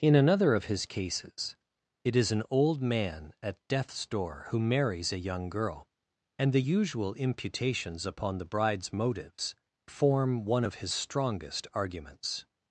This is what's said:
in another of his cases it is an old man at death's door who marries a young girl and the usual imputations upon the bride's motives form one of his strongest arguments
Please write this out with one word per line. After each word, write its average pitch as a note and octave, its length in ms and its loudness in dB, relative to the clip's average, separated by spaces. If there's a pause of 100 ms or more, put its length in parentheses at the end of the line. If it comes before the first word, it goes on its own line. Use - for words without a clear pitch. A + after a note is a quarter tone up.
in D3+ 140 8
another D3+ 400 6
of G2 100 0
his G2 220 -2
cases - 680 -6 (480)
it A#2+ 120 0
is A#2+ 160 6
an G#2+ 180 2
old C#3+ 320 4
man F#2+ 520 -2 (100)
at G2+ 240 -6
death's - 400 -2
door F#2 420 -4
who A#2 100 0
marries A2+ 540 0
a F#2+ 60 -4
young F2+ 280 -4
girl G2 400 -6 (520)
and C3+ 120 4
the C3 100 4
usual C3 560 0
imputations A#2 920 -4
upon F#2+ 320 -4
the F2 60 -6
bride's G#2+ 480 -2
motives G2+ 640 -4 (320)
form C3 560 2
one A#2+ 180 2
of G#2+ 140 0
his - 180 -6
strongest - 800 -4
arguments F2+ 720 -6 (260)